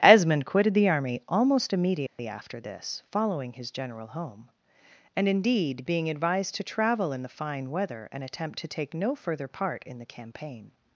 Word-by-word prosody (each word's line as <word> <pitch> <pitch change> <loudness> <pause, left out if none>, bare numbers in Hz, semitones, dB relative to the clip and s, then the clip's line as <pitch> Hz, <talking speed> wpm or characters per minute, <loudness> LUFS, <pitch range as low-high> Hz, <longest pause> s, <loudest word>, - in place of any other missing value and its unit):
Esmond 165 -10 +10
quitted 205 +6 +4
the 205 -1 +6
army 135 -7 0
almost 245 +5 +3
immediately 175 -10 -1
after 105 - -10
this, - - -8
following 190 - -1
his 120 -1 -9
general 120 -4 -8
home; 125 -6 -10 0.7
and, 195 +1 +2
indeed, 195 - +1
being 165 0 0
advised 180 +5 0
to 200 - -3
travel 220 -7 +1
in 130 - -6
the 130 - -8
fine 140 -1 -6
weather 150 - -4
and 135 0 -8
attempt 155 +4 -7
to 160 - -7
take 150 -1 -6
no 205 - -1
further 160 - -5
part 185 +7 -4
in 125 -1 -13
the 120 - -13
campaign. 120 0 -13
160 Hz, 175 wpm, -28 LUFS, 130-195 Hz, 0.7 s, Esmond